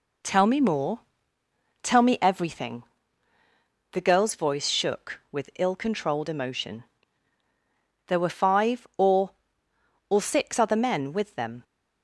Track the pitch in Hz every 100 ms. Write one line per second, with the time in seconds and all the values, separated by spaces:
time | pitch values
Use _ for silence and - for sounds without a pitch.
0 | _ _ - 196 202 277 240 147 143 226
1 | _ _ _ _ _ _ _ _ - 247
2 | 247 247 185 190 170 - 123 120 _ _
3 | _ _ _ _ _ _ _ _ _ 185
4 | 185 180 220 - 156 143 - - 156 -
5 | - - _ 139 - - 185 185 226 214
6 | 160 147 156 156 131 131 - 110 - _
7 | _ _ _ _ _ _ _ _ _ _
8 | _ 180 175 - 190 196 220 247 - -
9 | 190 190 190 _ _ _ _ _ _ _
10 | _ 202 - 302 - - 220 220 247 175
11 | 139 180 208 - 113 120 _ _ _ _